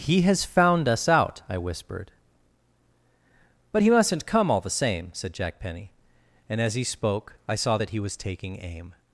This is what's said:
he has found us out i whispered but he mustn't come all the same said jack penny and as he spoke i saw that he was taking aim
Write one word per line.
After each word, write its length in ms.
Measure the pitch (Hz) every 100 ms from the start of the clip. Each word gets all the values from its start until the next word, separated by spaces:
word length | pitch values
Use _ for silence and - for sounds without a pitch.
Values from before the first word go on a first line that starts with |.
he 220 | - 185
has 200 | 180 190
found 460 | - - 175 170 135
us 220 | 113 -
out 320 | 160 104 - -
i 80 | 92
whispered 540 | 87 82 - 92 87 _ _ _ _ _ _ _ _ _ _ _ _ _ _ _ _
but 100 | 214
he 80 | 214
mustn't 380 | 233 208 165 -
come 240 | 226 185
all 100 | 104
the 80 | 90
same 420 | - 131 90 87
said 220 | - 92
jack 260 | - 87 -
penny 300 | 95 85 98 _ _ _ _ _ _
and 140 | 110
as 140 | 113
he 80 | 117
spoke 560 | 120 - 110 101 - - -
i 80 |
saw 240 | 110 120 110
that 140 | 104
he 100 | 110
was 160 | 101 -
taking 420 | 104 92 95 95
aim 380 | 90 85 85 90 _